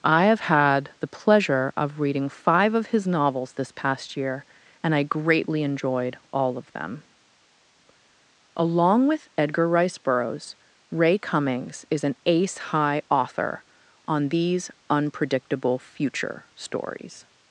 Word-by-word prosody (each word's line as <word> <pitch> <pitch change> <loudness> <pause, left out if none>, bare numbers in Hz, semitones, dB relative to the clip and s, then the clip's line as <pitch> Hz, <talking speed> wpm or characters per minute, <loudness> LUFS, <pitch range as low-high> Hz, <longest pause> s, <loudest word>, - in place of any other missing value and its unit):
I 160 +4 +6
have 220 +1 +5
had 145 -3 +4
the 155 - -5
pleasure 145 -8 +3
of 150 0 -2
reading 140 -1 -1
five 175 +9 +3
of 225 -2 0
his 225 -4 0
novels 140 -7 0
this 135 -2 -6
past 135 +1 -4
year 135 0 -4 0.4
and 165 -2 +2
I 145 - +3
greatly 155 +1 +1
enjoyed 130 -3 -2 0.2
all 130 -2 0
of 125 - -13
them. - - -9 1.5
Along 175 +9 +4
with 310 0 -1
Edgar 155 +2 +2
Rice 175 +1 +2
Burroughs, 125 -3 -2 0.3
Ray 165 +3 +4
Cummings 140 -10 -3
is 155 -1 -2
an 140 -1 0
"ace 175 +2 +2
high" 150 -1 0
author - - -1 0.4
on 150 -3 0
these 175 +3 -1 0.2
"unpredictable 135 -3 -1
future" - - -5
stories. - - -9
150 Hz, 130 wpm, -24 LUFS, 135-170 Hz, 1.5 s, I